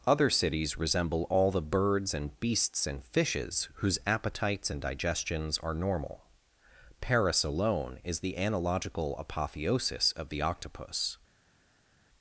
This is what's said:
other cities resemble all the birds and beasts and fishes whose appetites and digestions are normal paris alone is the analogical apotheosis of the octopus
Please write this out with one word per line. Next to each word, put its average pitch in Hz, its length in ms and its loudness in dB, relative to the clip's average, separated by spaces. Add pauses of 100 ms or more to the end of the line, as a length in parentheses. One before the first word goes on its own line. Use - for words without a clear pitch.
other 147 240 6
cities 78 480 0
resemble 82 500 2
all 95 220 4
the 92 100 0
birds 98 520 0
and 73 260 -4
beasts - 480 2
and 69 160 -6
fishes - 720 -2
whose 98 320 0
appetites 104 640 -2
and 73 100 -4
digestions 78 800 -2
are 80 160 -4
normal 87 500 -2 (760)
paris 107 420 4
alone 78 600 0
is 85 160 -2
the 92 180 -4
analogical 87 800 0
apotheosis 76 960 0
of 76 160 -8
the 73 120 -2
octopus - 760 -4 (1040)